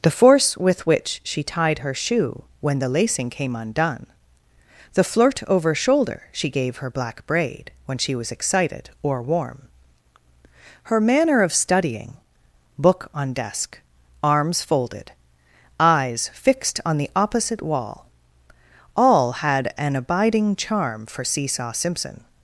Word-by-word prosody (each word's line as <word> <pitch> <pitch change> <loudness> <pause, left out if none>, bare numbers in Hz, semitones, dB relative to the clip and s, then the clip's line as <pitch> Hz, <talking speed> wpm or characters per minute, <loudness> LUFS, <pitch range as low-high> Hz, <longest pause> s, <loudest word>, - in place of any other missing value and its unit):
The 165 - +5
force 270 - +7
with 185 -2 0
which 160 - +1
she 150 - -4
tied 155 0 0
her 140 -2 -5
shoe 220 - -1 0.2
when 145 -2 -1
the 130 -1 -2
lacing 140 - 0
came 125 0 -5
undone, 115 +9 -3 0.9
the 190 - +4
flirt 240 +8 +2
over 165 -5 +2
shoulder 260 - +1
she 155 - -3
gave 130 -2 -3
her 130 - -8
black 125 -2 -7
braid 150 -2 -2
when 135 -1 -6
she 135 +2 -1
was 115 -2 -6
excited 185 -5 -1
or 135 -4 -2
warm, 150 +1 -3 1.3
her 225 -1 +1
manner 260 +2 +4
of 175 - 0
studying, 165 - +1 0.6
book 180 +5 +3
on 140 -3 -4
desk, 125 -6 -5 0.4
arms 150 +3 +2
folded, 130 -7 -3 0.7
eyes 135 -8 +3
fixed 265 0 +1
on 160 -2 +1
the 145 -1 -3
opposite 225 +2 0
wall, 155 -1 -5 0.9
all 210 - +5
had 135 -4 -1
an 145 -1 -2
abiding 205 - +1
charm 165 - -3
for 125 +2 -9
Seesaw 130 -5 -2
Simpson. 175 +6 -4
155 Hz, 135 wpm, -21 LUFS, 130-195 Hz, 1.3 s, force